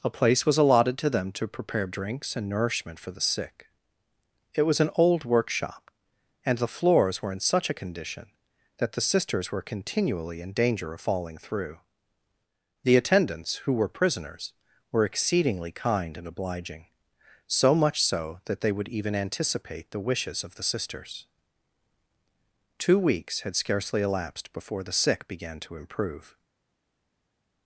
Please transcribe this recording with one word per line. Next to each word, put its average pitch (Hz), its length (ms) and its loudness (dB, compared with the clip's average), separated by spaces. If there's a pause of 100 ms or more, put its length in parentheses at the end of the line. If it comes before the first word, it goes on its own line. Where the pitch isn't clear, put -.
A 127 60 0
place 123 360 4
was 147 120 4
allotted 127 420 6
to 151 100 0
them 95 240 0
to - 140 -4
prepare 107 380 -4
drinks 101 500 -6
and 101 140 -2
nourishment 101 500 -2
for - 120 -10
the 87 100 -8
sick. - 480 -4 (840)
It 151 80 4
was 156 160 4
an 151 160 6
old 170 300 4
workshop, - 680 0 (540)
and 127 120 2
the 117 100 0
floors 139 540 4
were 101 100 -4
in 98 80 -6
such - 300 0
a - 60 -2
condition 85 560 -10 (480)
that 113 140 -2
the - 80 -2
Sisters - 500 0
were 98 100 -4
continually 95 800 -4
in 92 120 -8
danger 113 400 2
of 82 80 -12
falling 87 380 -2
through. 85 420 -6 (1040)
The 127 100 8
attendants, 120 640 2
who - 160 -2
were 110 160 2
prisoners, 82 640 -4 (360)
were 113 140 4
exceedingly 104 680 0
kind 90 440 -2
and 85 120 -10
obliging, 87 600 -6 (580)
so 135 300 4
much 151 260 2
so 82 440 -2
that 104 160 -4
they 110 100 2
would 101 160 -4
even 104 280 -4
anticipate 98 760 -6
the 107 80 -6
wishes 101 460 -4
of 85 100 -16
the - 80 -12
Sisters. - 640 -8 (1500)
Two 180 200 4
weeks 139 440 0
had 95 160 -6
scarcely 104 440 -2
elapsed 95 520 -4
before 98 300 -8
the 101 100 -8
sick - 340 0
began 82 320 -10
to - 160 -14
improve. 78 640 -8 (1300)